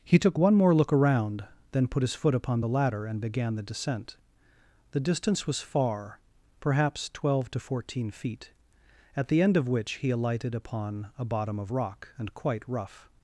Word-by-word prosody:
He 175 - +7
took 185 -6 +3
one 195 +5 +7
more 185 -4 +8
look 155 0 +4
around, 120 -8 +3 0.3
then 130 -2 +2
put 140 +2 -2
his 125 - 0
foot 155 -4 +2
upon 120 -1 0
the 115 0 -1
ladder 125 -5 +1
and 110 0 -5
began 115 +1 -2
the 110 - -6
descent. 110 +2 -6 0.8
The 145 - 0
distance 175 +5 0
was 145 - -1
far, 105 -8 -2 0.4
perhaps 145 0 +1
twelve 135 -5 0
to 130 - -3
fourteen 125 -2 -5
feet, - - -9 0.6
at 140 -2 -2
the 155 +2 +5
end 195 0 +6
of 145 -7 +2
which 120 -3 -1
he 135 - -2
alighted 120 0 -2
upon 105 -2 -6
a 125 - -4
bottom 110 -2 -3
of 100 +3 -8
rock 120 -6 -4
and 105 -3 -8
quite 120 -6 -3
rough. 125 -6 -7
125 Hz, 185 wpm, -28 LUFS, 110-145 Hz, 0.8 s, more